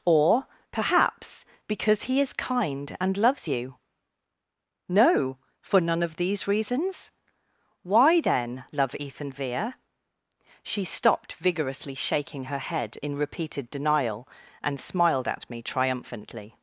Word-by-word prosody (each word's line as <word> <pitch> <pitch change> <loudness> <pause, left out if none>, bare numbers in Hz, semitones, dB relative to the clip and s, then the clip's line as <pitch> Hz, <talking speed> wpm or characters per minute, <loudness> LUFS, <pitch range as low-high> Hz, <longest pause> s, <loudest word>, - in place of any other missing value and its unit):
Or, 170 - +5 0.2
perhaps, - - +1 0.2
because 210 0 +2
he 260 +2 +1
is 280 -1 +1
kind 145 - -2
and 190 +1 0
loves 235 - +3
you? 125 -2 -3 1.1
No! 140 - +4 0.2
For 195 -2 +4
none 170 0 0
of 165 -2 -2
these 185 +4 -1
reasons? 245 - -1 0.7
Why, 255 - +6
then, 125 - -1
love 140 -3 0
Ethan 140 0 -7
Vere?" 135 - -3 0.9
She 205 -3 -1
stopped 180 - +2
vigorously 155 -6 -1
shaking 140 0 -1
her 140 +2 -4
head 120 -4 -4
in 145 0 -3
repeated 145 -3 -4
denial, 140 -6 0 0.3
and 145 -1 -2
smiled 170 -4 +2
at - - -4
me 120 -1 -8
triumphantly. 120 -4 -3
150 Hz, 125 wpm, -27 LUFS, 130-200 Hz, 1.1 s, Why